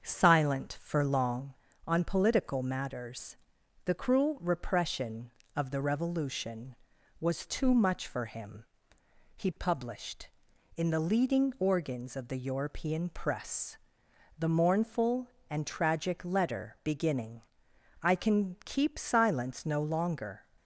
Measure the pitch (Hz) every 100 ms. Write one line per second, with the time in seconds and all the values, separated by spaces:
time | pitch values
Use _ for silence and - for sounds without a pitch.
0 | - - 175 165 147 135 - - - 151
1 | 143 139 127 123 139 - _ _ - 170
2 | 175 196 202 226 - 135 127 131 135 123
3 | 120 123 - - _ _ _ _ - 175
4 | - 262 285 285 175 175 - 180 170 -
5 | 117 113 120 _ - - 131 139 143 147
6 | 170 175 143 - - 113 131 123 _ _
7 | _ - 165 170 - - 254 247 196 180
8 | - 127 113 113 104 101 - _ _ _
9 | _ - - - 190 - 180 156 120 107
10 | - - - _ _ _ _ - 165 160
11 | 165 226 254 269 269 254 190 180 151 123
12 | 123 135 120 131 127 131 147 - 156 156
13 | 175 - 160 110 - - - - _ _
14 | _ _ - - 165 165 170 196 220 -
15 | 233 247 254 _ _ 151 147 - 160 160
16 | 185 170 175 190 175 107 101 - 156 151
17 | 160 135 110 117 - _ _ _ _ -
18 | 170 185 220 208 190 180 - - 294 -
19 | - 233 226 139 127 - 156 147 151 160
20 | 175 160 104 95 _ _